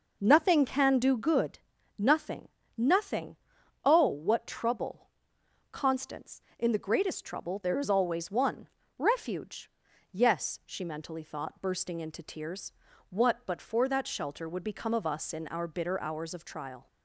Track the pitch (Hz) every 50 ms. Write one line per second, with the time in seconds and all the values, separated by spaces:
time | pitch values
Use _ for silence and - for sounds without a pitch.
0 | _ _ _ _ 196 208 269 330 - 381 339 302 277 - - 285 277 269 269 254
1 | 233 269 269 226 208 302 330 254 160 147 - - _ _ _ _ _ _ _ -
2 | 202 247 302 320 - - 160 - - - _ _ _ _ _ - 233 269 349 415
3 | - - - 180 - - 170 _ _ _ _ _ _ _ _ _ - 269 311 349
4 | 302 190 143 147 156 185 226 233 _ - - - - 226 240 208 170 - - -
5 | _ _ _ _ _ _ _ _ _ _ _ _ _ _ - - - 269 262 254
6 | - - - - - - - - _ _ _ _ 233 240 226 202 - 190 214 311
7 | 403 392 - - - - - - - 170 185 202 - 180 180 277 285 185 196 196
8 | 185 175 165 170 165 - 190 233 277 226 - - - _ _ _ _ _ _ -
9 | 269 392 508 466 - 254 202 156 - - - - - _ _ _ _ _ _ _
10 | _ _ - 185 240 240 185 139 - - - - _ - - - 185 170 156 151
11 | 156 - 160 165 156 _ - 147 151 160 - _ - 190 185 - - - 170 165
12 | 160 160 - - 156 - - 156 151 156 180 208 - - _ _ _ _ - _
13 | _ _ 175 196 240 247 - - _ - 175 160 - - - 226 254 262 269 269
14 | 262 - - - 175 143 143 - 165 160 170 180 170 214 202 - - 226 226 226
15 | 170 160 147 151 - - - 160 160 - - 170 170 170 - 175 160 175 185 -
16 | - 151 160 156 165 160 - 165 - - - 165 139 131 127 127 - _ _ _